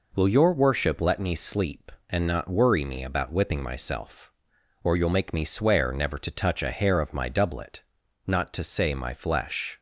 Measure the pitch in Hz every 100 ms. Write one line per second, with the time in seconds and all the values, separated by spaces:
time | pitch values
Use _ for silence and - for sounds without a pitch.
0 | _ - 95 117 170 156 135 123 - 71
1 | 87 - 95 82 - 104 85 71 - -
2 | _ 90 85 85 - 92 123 92 69 64
3 | 65 69 67 82 98 73 64 62 - 55
4 | - - - _ _ _ _ _ 90 87
5 | 85 95 - 82 78 - 107 95 64 67
6 | 73 71 - - 92 - 67 - 101 87
7 | 73 73 64 69 90 67 - - _ _
8 | _ _ - 92 - - 80 - 85 67
9 | 62 60 85 76 - - - -